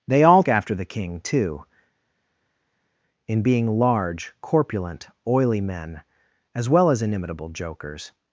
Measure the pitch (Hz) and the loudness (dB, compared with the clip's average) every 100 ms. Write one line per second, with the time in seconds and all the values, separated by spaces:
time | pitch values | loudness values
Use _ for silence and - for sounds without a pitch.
0 | - 135 156 185 180 107 - 95 92 110 | 2 4 8 8 6 0 0 -6 -4 -6
1 | 90 85 - 143 92 71 - _ _ _ | -8 -8 -4 -2 -2 -4 -14 _ _ _
2 | _ _ _ _ _ _ _ _ _ _ | _ _ _ _ _ _ _ _ _ _
3 | _ _ - 110 110 123 113 110 123 117 | _ _ -4 0 2 2 2 2 2 2
4 | 90 85 - _ - 160 143 107 87 78 | -2 -6 -12 _ -2 0 0 -6 -8 -12
5 | - _ 117 131 127 107 98 90 80 80 | -18 _ -2 0 2 0 -2 -6 -10 -14
6 | _ _ _ _ _ 123 120 165 175 120 | _ _ _ _ _ -6 2 4 4 2
7 | 110 101 85 80 80 80 85 80 73 76 | 0 -4 -6 -8 -10 -10 -10 -10 -14 -14
8 | - _ _ | -18 _ _